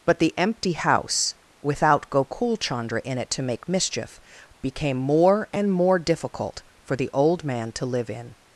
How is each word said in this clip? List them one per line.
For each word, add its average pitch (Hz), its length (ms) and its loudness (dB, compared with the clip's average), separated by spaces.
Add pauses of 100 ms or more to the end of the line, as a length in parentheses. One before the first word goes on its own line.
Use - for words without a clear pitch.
But 170 140 2
the - 180 2
empty 190 360 -2
house, - 640 0 (260)
without 147 480 2
Gokul 214 500 0
Chandra 113 460 -4
in 127 120 -4
it 117 140 -6
to - 120 -4
make 127 260 -4
mischief, 175 500 -4 (420)
became 135 360 -4
more 165 560 4
and 202 180 0
more 185 280 4
difficult - 640 -4 (200)
for - 120 -4
the 127 180 -4
old 156 300 2
man 120 300 -4
to - 120 -6
live 123 240 -4
in. 117 260 -12 (200)